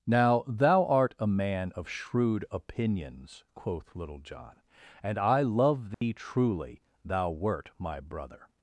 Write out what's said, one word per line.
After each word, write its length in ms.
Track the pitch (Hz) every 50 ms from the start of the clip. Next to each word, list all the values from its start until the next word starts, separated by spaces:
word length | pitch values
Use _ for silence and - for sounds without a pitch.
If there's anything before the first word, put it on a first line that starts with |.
| _
"Now 360 | - 117 120 120 120 120 120 -
thou 360 | 135 117 107 139 151 185 190 180
art 260 | - 139 131 131 123 - -
a 80 | 113
man 460 | 104 101 98 98 101 98 92 92 92 -
of 140 | 92 85 -
shrewd 560 | - - - - - 120 120 117 110 104 95 -
opinions," 880 | - 95 _ - - - 117 110 104 92 78 65 64 65 65 - - - _ _ _
quoth 420 | - - 113 90 80 - - _
Little 240 | 90 85 73 73 71
John, 400 | 71 - - - - - - _ _ _ _ - - - - -
"and 160 | - 101 107 101
I 220 | 98 107 127 139
love 500 | 143 123 107 113 131 147 151 131 113 95
thee 220 | 104 _ 120 117
truly 720 | 113 - - - - 131 123 120 101 82 73 62 - _ _ _ _ _ _
thou 260 | - 95 95 90 87
wert 400 | 82 78 90 107 101 76 - - _ _
my 200 | 90 82 78 71
brother." 480 | 71 78 85 80 71 69 - - - _ _ _